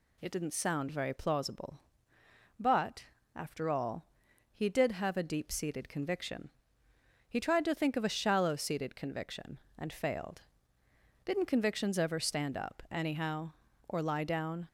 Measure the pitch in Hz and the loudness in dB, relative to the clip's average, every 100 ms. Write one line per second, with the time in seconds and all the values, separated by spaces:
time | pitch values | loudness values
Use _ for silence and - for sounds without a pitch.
0 | _ _ 180 185 165 - 185 156 139 151 | _ _ -4 -2 -2 0 0 2 0 -2
1 | 135 131 - 147 135 - - - _ _ | -2 0 2 2 0 -6 -10 -12 _ _
2 | _ _ - - - - 233 233 165 - | _ _ -20 -20 -20 -2 4 4 2 -6
3 | - _ _ - 156 - 160 139 120 160 | -20 _ _ -10 -10 -4 0 2 0 -4
4 | - _ _ _ _ _ 208 254 254 185 | -10 _ _ _ _ _ 2 6 4 4
5 | 196 185 165 156 - - 151 131 - 147 | 0 0 0 -2 -2 -4 -2 -4 -6 -4
6 | 147 180 - - - _ _ _ _ _ | -2 -2 -4 -8 -10 _ _ _ _ _
7 | _ _ _ 240 269 339 330 302 294 247 | _ _ _ -2 4 4 4 2 2 2
8 | 214 - 214 196 180 147 - 147 131 - | 0 2 4 6 4 2 0 -2 -2 -4
9 | 139 - - - - 143 - - 156 - | -6 -4 -6 -10 -10 -14 -16 -10 -8 -2
10 | 151 107 - - - _ _ _ _ _ | -2 -2 -6 -12 -20 _ _ _ _ _
11 | _ _ - 403 359 254 214 - 202 185 | _ _ -2 0 2 2 2 0 0 2
12 | 160 160 - 151 147 127 - - - 165 | 2 2 0 0 -2 -2 -6 -8 -8 -4
13 | 160 151 160 156 160 - _ _ - 175 | -2 -2 -2 -2 -6 -12 _ _ -6 -2
14 | 156 151 156 165 160 170 170 | 0 0 0 0 -2 -4 -6